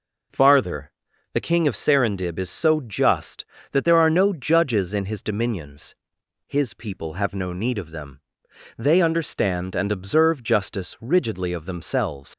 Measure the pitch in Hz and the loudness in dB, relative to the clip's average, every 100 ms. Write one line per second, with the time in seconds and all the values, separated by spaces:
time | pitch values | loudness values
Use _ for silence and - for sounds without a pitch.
0 | _ _ _ - 139 139 90 73 71 _ | _ _ _ 4 6 6 2 -6 -8 _
1 | _ _ _ 117 - 170 156 - - 143 | _ _ _ -6 0 2 2 0 2 2
2 | 117 98 87 82 92 - 160 156 120 - | 2 0 -2 -2 -4 0 2 2 -2 2
3 | 127 82 - - - - - 139 170 170 | 2 2 -2 -14 -18 -20 -4 0 2 4
4 | 160 165 202 170 - 165 151 113 90 101 | 4 4 2 0 2 2 4 0 0 -2
5 | 98 107 - 104 120 101 73 71 - - | -2 -4 -4 -2 -2 -2 -8 -12 -12 -14
6 | _ _ _ _ _ 143 131 - 110 90 | _ _ _ _ _ -2 -2 -4 -8 -6
7 | 82 82 101 98 92 90 117 113 80 82 | -6 -2 -2 -2 -4 -2 -2 -4 -6 -10
8 | 71 69 _ _ _ - - - 120 180 | -10 -14 _ _ _ -20 -20 -4 2 4
9 | 165 165 156 - 104 90 92 92 98 98 | 2 0 -2 -2 0 0 -2 -2 -2 -2
10 | 95 151 160 151 117 110 - 101 90 - | 0 2 2 0 0 0 0 -6 -8 -10
11 | 113 180 117 92 90 87 82 87 - 135 | 0 0 0 -2 -2 -2 -4 -6 -2 -2
12 | 95 71 76 | -2 -4 -10